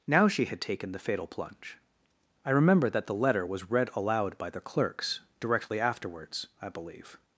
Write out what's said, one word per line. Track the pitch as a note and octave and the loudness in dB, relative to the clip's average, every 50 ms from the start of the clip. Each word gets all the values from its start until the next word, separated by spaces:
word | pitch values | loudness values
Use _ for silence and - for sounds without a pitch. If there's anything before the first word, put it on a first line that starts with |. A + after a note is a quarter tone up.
| _ | _
Now | - C#3+ E3+ G#3 | 4 6 6 6
she | G3+ G3 - B2 | 6 4 2 -2
had | - - - | -2 -2 -8
taken | - - G2+ - - F#2+ | -4 -6 -4 -4 -4 -8
the | F#2 F#2+ | -8 -6
fatal | - - G#2 F2+ E2+ | -4 -2 -2 -2 -4
plunge. | - - - E2 D#2+ - _ - - - _ _ _ _ _ _ _ _ _ _ _ _ _ _ | -6 -8 -8 -8 -8 -10 _ -16 -18 -18 _ _ _ _ _ _ _ _ _ _ _ _ _ _
I | C#3+ | 2
remember | C3+ C#3 D#3 F3 G3 F3+ C3+ A2 | 4 6 8 8 6 6 4 4
that | - A2 - | 0 -2 -2
the | - G#2 | -2 -2
letter | G2+ B2 C3+ A#2 G2+ F2+ | 2 2 2 2 2 0
was | F2 F#2+ F#2+ F2+ F2 | -2 -4 -6 -4 0
read | A2+ B2 B2+ - - | 2 2 2 0 -2
aloud | A2 G2 G#2 A2 A2 G#2 F#2+ E2+ | -4 -2 0 0 0 -2 -2 -4
by | _ E2+ F2 | _ -10 -8
the | - F#2 | -8 -10
clerks, | - - - D#3+ B2 - - - - - - - _ _ _ _ | -12 -4 -2 -2 -2 -2 -2 -6 -6 -6 -6 -8 _ _ _ _
directly | - A2+ A#2 G#2+ - - A2 G#2+ | -2 0 0 -2 -2 -4 -4 0
afterwards, | A2+ A#2+ A#2 - - F#2+ E2+ E2 D#2 _ - - - - _ _ | 0 -2 -2 -4 -8 -10 -10 -10 -14 _ -12 -12 -12 -12 _ _
I | G2+ G2+ | -12 -10
believe. | - E2+ E2 E2+ D#2+ E2+ E2 - - - _ _ _ | -10 -10 -12 -12 -14 -16 -20 -20 -20 -20 _ _ _